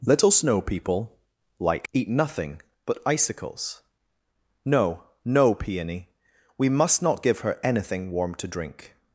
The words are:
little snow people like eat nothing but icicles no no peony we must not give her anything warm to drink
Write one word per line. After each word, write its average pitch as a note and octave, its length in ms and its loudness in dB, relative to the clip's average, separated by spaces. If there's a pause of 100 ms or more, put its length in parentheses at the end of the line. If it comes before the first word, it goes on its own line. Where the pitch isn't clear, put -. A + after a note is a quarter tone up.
little D3 280 6
snow B2 300 4
people F#2+ 580 -4 (400)
like E2 340 0
eat B2 160 0
nothing G#2+ 540 -2 (240)
but - 180 -4
icicles - 760 -4 (800)
no G#2 380 2 (220)
no B2+ 280 4
peony F2 560 -6 (480)
we C3+ 120 0
must D3+ 340 2
not E3 200 -2
give A#2+ 180 2
her - 220 -4
anything G2 480 -2
warm F2 260 -2
to - 100 -10
drink E2+ 480 -10 (200)